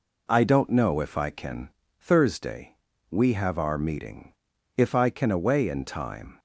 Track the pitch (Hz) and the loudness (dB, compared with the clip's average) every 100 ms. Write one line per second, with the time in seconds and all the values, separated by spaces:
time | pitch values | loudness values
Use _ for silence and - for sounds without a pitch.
0 | _ _ - 117 113 135 - 123 110 76 | _ _ 0 2 6 4 4 2 4 0
1 | 71 - 73 - 69 60 65 _ _ _ | -2 -4 -4 -6 -10 -10 -12 _ _ _
2 | - 170 127 - 62 57 - _ _ _ | 0 2 2 -2 -10 -10 -16 _ _ _
3 | _ 90 127 101 95 82 76 76 78 76 | _ 0 2 2 -2 -2 -2 -2 -2 -4
4 | 55 52 - _ _ _ _ - 120 131 | -10 -16 -20 _ _ _ _ 0 2 2
5 | 123 - 123 92 101 143 104 69 65 80 | 0 0 -2 0 0 0 -2 -4 -8 -8
6 | 62 52 - - | -8 -10 -14 -18